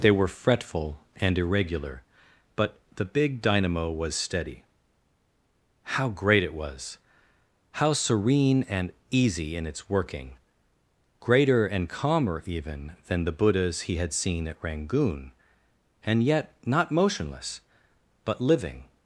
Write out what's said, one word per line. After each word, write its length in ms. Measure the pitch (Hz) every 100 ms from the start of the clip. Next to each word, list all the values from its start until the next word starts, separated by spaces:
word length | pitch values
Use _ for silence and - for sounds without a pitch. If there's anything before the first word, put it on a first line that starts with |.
They 100 | 110
were 160 | 98 92
fretful 760 | - - 120 - 85 78 76 _ -
and 200 | 95 90
irregular, 640 | 87 101 87 82 71 65 _ _ _ _ _
but 260 | - 107 - _
the 100 | -
big 340 | 95 143 147 127
dynamo 520 | 110 101 92 85 82
was 240 | 80 80
steady. 500 | - - 90 80 64 _ _ _ _ _ _ _ _ _ _ _ _
How 260 | - - 135
great 320 | 92 98 104
it 120 | 87
was! 420 | 78 73 69 - - _ _ _ _ _ _ _
How 200 | - 151
serene 720 | 143 - 110 107 143 135 135 123
and 260 | 98 90 - _
easy 440 | 131 123 85 78
in 120 | 85 80
its 240 | 71 -
working! 460 | 98 92 73 67 - _ _ _ _ _ _ _ _
Greater 480 | - 123 139 123 101
and 200 | 98 87
calmer 540 | - 143 165 113 80 92
even 460 | 85 73 71 73 -
than 200 | - 90
the 60 | 85
Buddhas 500 | 78 107 95 90 85
he 160 | - 85
had 140 | 87
seen 360 | - 98 85 80
at 100 | 78
Rangoon, 680 | 85 78 76 135 131 71 67 _ _ _ _ _ _ _
and 200 | - 113
yet 320 | 120 156 - _
not 260 | 117 147 165
motionless, 680 | 156 196 - 76 69 - - _ _ _ _ _ _
but 160 | - 107
living! 440 | 127 160 85 65 67 _